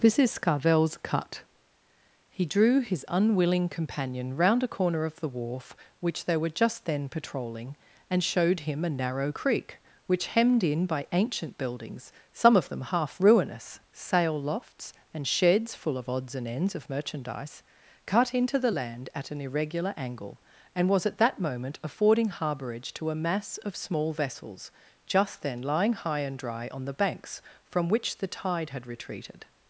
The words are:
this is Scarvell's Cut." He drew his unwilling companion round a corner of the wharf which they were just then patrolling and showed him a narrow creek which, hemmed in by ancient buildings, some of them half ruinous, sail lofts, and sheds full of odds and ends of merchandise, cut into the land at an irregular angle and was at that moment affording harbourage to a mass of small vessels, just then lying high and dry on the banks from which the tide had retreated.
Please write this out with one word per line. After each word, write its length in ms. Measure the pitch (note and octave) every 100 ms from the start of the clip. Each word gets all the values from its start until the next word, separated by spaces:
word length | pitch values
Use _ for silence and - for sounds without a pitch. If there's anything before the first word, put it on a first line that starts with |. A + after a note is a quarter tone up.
this 160 | A3+ B3
is 140 | B3+
Scarvell's 640 | - - C#3+ D#3+ D#3+ D#3+ -
Cut." 460 | - D3 - - - _ _ _ _ _ _ _ _
He 160 | -
drew 360 | E3+ G3+ A3+ C4+
his 260 | A#3 D#3+ -
unwilling 640 | F3+ G#3+ G3 F3 F3+ F3
companion 640 | - D#3+ - C3 B2+ B2+
round 280 | C3+ F3+ B3
a 40 | A#3+
corner 380 | - F3+ E3
of 140 | D#3 -
the 100 | D3
wharf 460 | B2 A#2+ C3 - - - _
which 260 | F3 E3
they 100 | - E3
were 120 | E3
just 360 | - A3+ -
then 220 | - D3 C#3
patrolling 680 | D#3+ - C#3 A#2+ A2+ B2 C#3+ _ - _
and 140 | F3+
showed 380 | - F#3 E3+ F3+
him 220 | D3+ C#3+
a 60 | E3+
narrow 420 | C3+ B2+ C3 C#3+
creek 500 | - C#4 G3 - - _ _ -
which, 220 | F3+ -
hemmed 340 | A#3 A#3+ B3
in 240 | F3 D3+ F3+
by 220 | D3+ -
ancient 460 | F3 A#3 - D#3 -
buildings, 560 | B2+ A#2+ A2+ B2+ - - _
some 240 | - A#3
of 140 | G#3+ -
them 140 | C3
half 340 | B2+ F3 D3+ -
ruinous, 600 | G3 A3 C3 A2 - - _
sail 500 | - - F3+ E3 D3+
lofts, 520 | C#3+ F#3+ - - - - _
and 140 | D#3 C#3+
sheds 480 | - F3 G3 A2+
full 240 | - D#3+ B2+
of 100 | A#2+
odds 240 | B2+ B2+ C3
and 100 | A#2
ends 300 | B2 F#3+ D#3+
of 120 | -
merchandise, 760 | C#3 - D3 A#2+ A2 D3 - _ _ - - -
cut 260 | G#3 B3+
into 240 | B3+ B3 C4+
the 140 | A#3+
land 400 | E3 A#2+ A#2+ C3
at 160 | D3+ -
an 100 | D3
irregular 540 | C#3 C#3+ D#3 E3+ F3+ -
angle 420 | B2+ B2 G#2 A2+ _ - -
and 160 | F3+ F3+
was 160 | F#3+ F#3
at 100 | -
that 240 | A#3+ -
moment 380 | E3+ B2 B2+ -
affording 460 | D3+ - G#3+ A3 A3+
harbourage 640 | - D#3 C#3+ C3 A#2 -
to 200 | - D#3+
a 40 | D#3
mass 400 | E3 G3 - -
of 180 | G#3 -
small 340 | - D#3+ D#3
vessels, 600 | D3+ C#3 - A#2 F#2 - _ - _ -
just 360 | F#3 G3+ -
then 200 | D3 B2
lying 320 | C3+ D#3 G#3+
high 260 | G#3+ E3 D3
and 180 | C#3 C3+
dry 300 | B2 A2+ A#2+
on 100 | C3+
the 80 | C3
banks 500 | C3 G3 G#2+ - - - - _
from 180 | F3+ F3
which 300 | A3 - -
the 100 | F#3+
tide 440 | - F#3 F3 D#3
had 140 | C3+ A#2+
retreated. 600 | A#2+ - G#2 - - - _